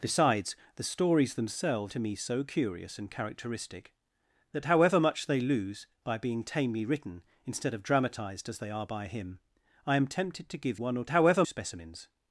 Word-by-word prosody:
Besides, 125 - +3 0.2
the - - -7
stories 165 -8 +3
themselves 110 -3 -2
to 110 - -6
me 105 -3 -3
so 125 +7 -2
curious 100 -12 -3
and 100 -1 -8
characteristic, 110 +2 -8 0.6
that 150 -2 -5
however 175 +3 +7
much 155 -1 +2
they 140 -4 +2
lose 110 -6 -1 0.2
by 115 -2 -2
being 115 -1 -3
tamely 120 -8 -1
written 100 - -4 0.2
instead - - -3
of 110 -4 -7
dramatized 120 -7 0
as 115 - -7
they 105 - -7
are 105 0 -5
by 105 -2 -6
him, 95 -5 -9 0.5
I 140 - +4
am 135 -1 +4
tempted 180 +3 -4
to 180 - -7
give 130 -6 -4
one 125 +2 -2
or 120 - -4
however 175 +2 +7
specimens. 85 - -7
120 Hz, 175 wpm, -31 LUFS, 105-145 Hz, 0.6 s, however